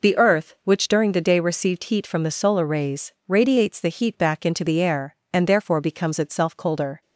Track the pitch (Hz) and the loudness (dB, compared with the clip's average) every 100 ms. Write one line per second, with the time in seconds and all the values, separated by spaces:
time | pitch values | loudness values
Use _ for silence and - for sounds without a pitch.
0 | 208 190 226 160 - _ - 196 - 208 | 2 4 4 2 -2 _ -2 0 2 2
1 | 214 180 165 175 170 175 190 175 - 214 | 2 0 2 2 0 -2 -2 -4 -2 -4
2 | - 165 160 - 202 202 151 151 143 139 | -2 -4 -4 0 0 0 0 -2 -2 -6
3 | - _ - 196 240 254 208 - 175 - | -10 _ -2 2 4 2 2 -2 -6 -2
4 | 233 - 160 156 170 165 160 160 180 147 | -4 0 -2 0 -4 -2 0 0 0 -2
5 | 139 _ _ 185 180 202 - 160 151 - | -6 _ _ -2 2 0 2 -2 -2 -4
6 | 160 156 147 - 165 - 175 151 143 143 | -4 -2 -4 -2 -4 -2 -4 -4 -6 -8
7 | _ | _